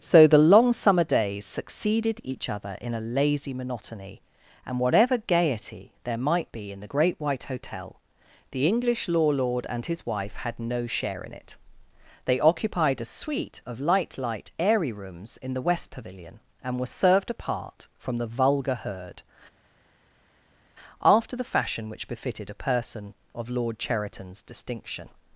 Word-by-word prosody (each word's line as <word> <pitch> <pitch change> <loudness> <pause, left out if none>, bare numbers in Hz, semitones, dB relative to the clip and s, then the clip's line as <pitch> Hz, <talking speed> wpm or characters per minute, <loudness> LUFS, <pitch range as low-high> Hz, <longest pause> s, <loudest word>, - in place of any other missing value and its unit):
So 160 -3 +10
the 150 -1 +8
long 210 +11 +8
summer 195 -6 +5
days 100 -8 0
succeeded 225 - -1
each 130 -2 -5
other 100 -2 -6
in 120 -1 -5
a 115 0 -5
lazy 140 +2 +1
monotony, 115 -6 -8 0.4
and 125 -1 -4
whatever 225 - +4
gaiety 170 - -1
there 120 -1 -3
might 150 +8 0
be 105 -3 -9
in 100 - -12
the 105 - -12
great 155 +9 +1
white 145 -3 -2
hotel, 130 -2 -8 0.5
the 135 +1 -1
English 240 +3 +1
law 165 -2 +3
lord 125 -3 -1
and 120 -1 -4
his 170 0 -2
wife 100 -1 -5
had 120 -2 -6
no 120 +1 -3
share 115 - -2
in - - -12
it. - - -13 0.7
They 125 0 +1
occupied 160 - +2
a - - -4
suite 295 - -1
of 120 +1 -8
light 175 +4 +1
light, 115 -5 -4
airy 175 - +2
rooms 95 0 -4
in 130 0 -5
the 130 +3 -5
west 175 -1 +2
pavilion, 95 - -14 0.2
and 125 0 -4
were 125 0 +1
served 190 +2 +4
apart 235 - -7
from 120 -2 -5
the 120 - -3
vulgar 130 +2 +1
herd, 95 -5 -9 1.8
after 230 +4 +5
the 250 -1 -6
fashion 110 -1 -1
which 110 - -9
befitted 115 -4 -7
a 105 - -12
person 120 -5 -1 0.2
of 120 0 -8
Lord 120 -2 -3
Cheriton's 100 -4 -4
distinction. - - -5
125 Hz, 160 wpm, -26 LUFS, 115-165 Hz, 1.8 s, So